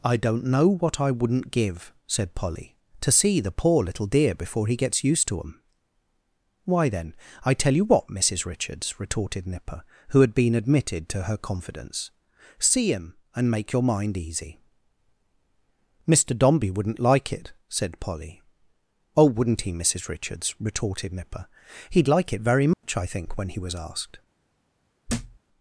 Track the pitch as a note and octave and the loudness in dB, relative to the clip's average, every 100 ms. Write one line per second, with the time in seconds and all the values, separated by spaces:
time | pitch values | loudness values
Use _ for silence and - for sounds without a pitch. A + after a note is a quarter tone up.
0 | A#2+ A#2+ A2+ A#2 B2+ C3 F3 F#3 E3 - | 0 0 0 0 0 4 4 4 -2 0
1 | C#3 B2 A#2 B2+ - B2 G#2 F2 - _ | -2 0 0 0 -2 -2 -2 -4 -16 _
2 | - - F#2+ - F#2 E2 - _ _ - | -6 -4 -4 -4 -6 -6 -14 _ _ -6
3 | - - G3+ F#3 F#2+ - E3+ E3 F2+ - | 2 4 4 2 -2 0 4 4 0 -4
4 | G#2 C#3 C#3+ E2+ - A2+ G#2+ A#2+ C3 - | 0 4 2 0 -4 -2 0 0 0 0
5 | C3+ E3 - F#2 - - _ _ _ _ | 2 2 0 -4 -6 -14 _ _ _ _
6 | _ _ _ _ _ _ - F3 D3 F#2+ | _ _ _ _ _ _ -2 2 2 -2
7 | D#2+ - - - B2+ C3+ D3 C#3+ G#3+ - | -8 -14 -20 -4 0 2 4 4 4 2
8 | - G2 - F#2+ F2+ F2 - - - - | 2 -2 -2 -2 -6 -8 -10 -8 -10 -8
9 | G2+ - F#2+ G2 F2+ F2+ - - - - | -4 -2 -2 -6 -8 -10 -10 -12 -14 -20
10 | - C3+ C3 A#2+ A#2+ A#2 A2 C#3+ - F2 | 2 4 6 4 2 2 2 2 2 -8
11 | D#2+ G2 E2 G#2+ - F#2 - - - - | -6 -6 -4 -6 -4 -6 -6 -12 -10 -10
12 | - _ _ _ - _ - C4 A3 G#2+ | -12 _ _ _ -20 _ 2 2 2 -2
13 | E2 - _ - B2 A2 G#2+ B2+ B2 G2+ | -6 -18 _ 0 2 2 0 0 2 0
14 | G#2 F#2 D#2+ D#2+ D#2+ - _ _ _ _ | -2 -4 -6 -8 -10 -16 _ _ _ _
15 | _ _ _ _ _ _ _ _ _ _ | _ _ _ _ _ _ _ _ _ _
16 | - D#3+ - A#2 C3 D#3 G2 F#2 G#2 A2+ | 2 4 2 4 4 4 0 -2 -4 0
17 | A#2+ C3+ - F2+ - - _ - F#2+ - | 2 2 0 -10 -10 -20 _ -6 -6 -6
18 | - D#2+ D#2+ - _ _ _ _ _ _ | -8 -8 -10 -18 _ _ _ _ _ _
19 | _ - D3+ A2+ A#2+ A2+ G2+ E2+ E2+ F#2 | _ 4 4 4 0 0 -2 -2 -2 -4
20 | - D#2 - E2+ - - G#2+ - G#2+ F#2 | -8 -10 -10 -8 -8 -6 -6 -4 -4 -4
21 | F#2+ F2+ - - - _ - - - F#3 | -8 -10 -10 -12 -14 _ -20 -20 0 2
22 | C#3 D#3+ F3+ G#2 A2 C3 C#3+ F3+ - - | 4 2 2 -2 2 4 4 0 -2 -6
23 | F2+ G2+ E2 - F#2+ G#2 F2+ F2 D#2+ - | -4 -6 -6 -4 -4 -6 -8 -8 -8 -12
24 | - - _ _ _ _ _ _ _ _ | -14 -18 _ _ _ _ _ _ _ _
25 | - - - - _ _ | -6 -6 -6 -20 _ _